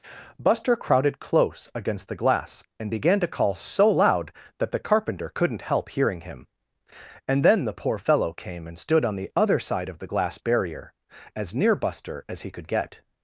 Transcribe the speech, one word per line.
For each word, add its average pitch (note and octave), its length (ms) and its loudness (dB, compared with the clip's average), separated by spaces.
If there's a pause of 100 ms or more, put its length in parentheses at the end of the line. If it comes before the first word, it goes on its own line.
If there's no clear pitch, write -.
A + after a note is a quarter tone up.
(380)
Buster A3 360 2
crowded C#3 440 2
close A#2 560 0
against G#2 320 -4
the G#2 80 -6
glass G#2+ 480 0 (160)
and G#2+ 100 -6
began B2+ 300 2
to - 80 0
call G#2 260 0
so - 340 2
loud D3 440 2 (260)
that - 140 -2
the A2 80 -2
Carpenter G2 500 0
couldn't C3+ 320 -2
help - 280 -2
hearing G#2 320 0
him. C#2 260 -14 (800)
And C#3 180 2
then F#3+ 200 6
the G#2+ 80 -2
poor A2+ 260 -4
fellow G#2+ 340 2
came F2 340 -10
and E2+ 120 -12
stood D#3 260 0
on G#2 100 0
the F#2+ 200 -6
other F#3+ 240 2
side F2+ 300 -2
of E2+ 100 -12
the F#2+ 80 -10
glass F#2 320 -2
barrier, F#2+ 560 -2 (420)
as G2 180 -6
near F#3 220 2
Buster F2 540 -6
as F#2 140 -6
he G2 80 -8
could D#2+ 180 -12
get. - 320 -4 (220)